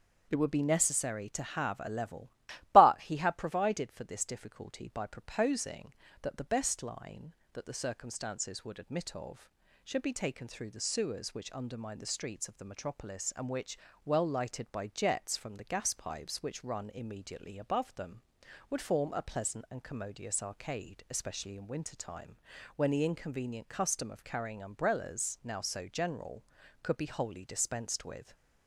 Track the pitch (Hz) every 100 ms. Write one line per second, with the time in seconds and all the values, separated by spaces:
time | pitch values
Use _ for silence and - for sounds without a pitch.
0 | _ _ _ 143 151 147 143 160 - -
1 | 131 107 101 - 131 - 131 101 - 110
2 | 110 - - _ - - - 202 151 -
3 | - 151 175 - 165 180 208 208 127 -
4 | 113 - - - - - 98 - 117 -
5 | 104 - - - 240 269 - - - -
6 | - - - - 135 240 - - 120 113
7 | - 107 151 - _ - - - 131 113
8 | 123 - 110 98 - 95 113 101 - 151
9 | - - - - - _ _ - - 262
10 | 269 247 156 - 120 - 110 107 - -
11 | 120 98 - 113 - 131 127 120 110 104
12 | - - 139 104 - - 98 98 143 -
13 | 104 98 - - 127 131 - - - -
14 | - 151 170 135 123 - 113 107 104 -
15 | 196 - - - 113 104 107 185 - -
16 | - 76 - - 151 - 123 107 104 -
17 | 113 98 95 92 - 98 104 220 254 -
18 | 87 98 _ _ - - - 277 - 160
19 | 147 - - - 110 110 - 127 - 123
20 | 101 104 104 - 101 101 - 127 107 101
21 | - - - - 95 98 98 139 160 -
22 | - 85 - - - - - - 143 143
23 | 156 165 160 131 123 113 - - 190 -
24 | 117 101 - 123 113 107 98 104 185 180
25 | 90 - - - 120 104 - 98 92 -
26 | 175 135 - 87 - - - - - -
27 | 151 - 117 101 95 104 - 117 113 -
28 | - - - - _ _